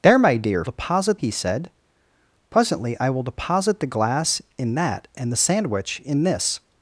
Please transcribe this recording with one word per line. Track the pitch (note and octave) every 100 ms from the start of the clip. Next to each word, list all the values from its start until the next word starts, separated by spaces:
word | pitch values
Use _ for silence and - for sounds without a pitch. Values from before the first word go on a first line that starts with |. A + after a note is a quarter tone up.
"There, | F#3 C4
my | G#3+ A#2
dear | G#2+ F#2
deposit," | B2+ - - F3+ F#3+
he | G3+ B2
said. | - F#2 A2 E3+ _ _ _ _ _ _ _ _
"Presently | A3 A#3 E3 A#2 A#2
I | B2+
will | C3
deposit | B2 - - F#3 G3 G#3
the | C3+
glass | G#2+ A2 C3+ D#3+ - - -
in | A#2+
that, | C3 E3+ F#2+ - -
and | B2
the | A#2+
sandwich | - G3+ F3 G2+ - -
in | C3 C#3+
this. | F3+ B2+ - - _ _